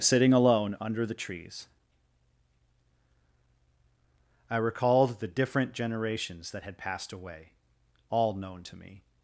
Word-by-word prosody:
Sitting 130 Hz, 0 st, +7 dB
alone 115 Hz, -5 st, +5 dB
under 110 Hz, +1 st, -3 dB
the 115 Hz, -, -6 dB
trees 90 Hz, -6 st, -10 dB, 2.8 s
I 115 Hz, -, -1 dB
recalled 125 Hz, +1 st, +3 dB
the 110 Hz, -, -6 dB
different 130 Hz, 0 st, -1 dB
generations 110 Hz, -7 st, -5 dB
that -, -, -11 dB
had -, -, -14 dB
passed -, -, -7 dB
away, 85 Hz, -4 st, -15 dB, 0.6 s
all 110 Hz, -1 st, +1 dB
known 95 Hz, -2 st, -11 dB
to -, -, -15 dB
me. 95 Hz, 0 st, -20 dB
110 Hz, 115 wpm, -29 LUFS, 95-125 Hz, 2.8 s, Sitting